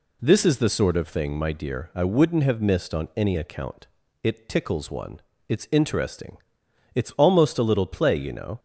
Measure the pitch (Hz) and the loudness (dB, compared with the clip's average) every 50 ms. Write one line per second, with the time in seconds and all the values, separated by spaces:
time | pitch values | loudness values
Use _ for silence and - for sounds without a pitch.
0 | _ _ _ _ 120 131 185 214 - 185 135 - 120 101 - - 107 90 82 87 | _ _ _ _ 4 4 4 6 6 2 2 4 0 0 2 2 2 2 2 0
1 | 80 - - 87 76 71 73 76 78 80 78 76 80 71 65 64 73 - _ 90 | -2 -2 -4 -4 -4 -2 -2 -2 -2 -4 -4 -4 -6 -6 -6 -8 -10 -10 _ -4
2 | 90 92 101 127 160 165 170 160 139 135 120 113 107 101 95 90 - - - 80 | -2 0 4 2 2 2 2 0 0 0 0 0 0 0 0 0 -2 -4 -6 -6
3 | 80 - _ 113 104 101 92 80 73 - - - 69 62 - _ - _ _ _ | -6 -6 _ -2 -2 0 0 -2 -6 -8 -8 -10 -10 -10 -10 _ -20 _ _ _
4 | _ _ _ _ - 113 110 _ _ - - 170 - - 98 78 69 - 71 62 | _ _ _ _ -4 -4 -4 _ _ -4 -4 -4 -2 -2 -6 -6 -6 -8 -10 -10
5 | 50 50 52 - _ _ _ _ _ _ 113 - - _ - 151 151 - - 85 | -10 -10 -14 -18 _ _ _ _ _ _ -6 -6 -4 _ 2 2 2 2 -2 -4
6 | 65 - - - - - - - _ _ _ _ _ _ _ _ _ _ _ 127 | -4 -4 -8 -14 -16 -18 -18 -20 _ _ _ _ _ _ _ _ _ _ _ -6
7 | 120 - - - 143 180 190 175 156 143 - - 120 110 107 101 95 - - - | -6 -4 2 4 4 6 6 6 4 4 2 -2 0 2 2 0 0 -4 -4 -2
8 | 165 143 95 73 69 69 60 53 50 - 101 - | 0 0 0 0 -4 -8 -10 -10 -10 -10 -10 -10